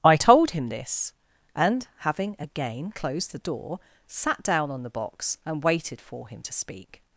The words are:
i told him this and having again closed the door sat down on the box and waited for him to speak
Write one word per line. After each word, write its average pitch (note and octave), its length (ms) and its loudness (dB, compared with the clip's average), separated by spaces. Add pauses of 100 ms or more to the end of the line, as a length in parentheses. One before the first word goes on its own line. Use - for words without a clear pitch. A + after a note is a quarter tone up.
i D#3+ 140 10
told D4 360 8
him B2+ 180 -4
this - 420 -6 (420)
and A3 320 2 (120)
having F#3+ 420 -4
again C#3+ 520 -6
closed D3+ 420 -6
the A#3+ 40 -10
door E3+ 420 -8 (260)
sat - 360 -4
down D#3 300 0
on C3 100 -8
the A#2+ 160 -10
box - 460 -6
and D#3 180 -6
waited E3 380 -2
for B2 300 -14
him A2+ 120 -14
to - 120 -10
speak - 480 -12 (160)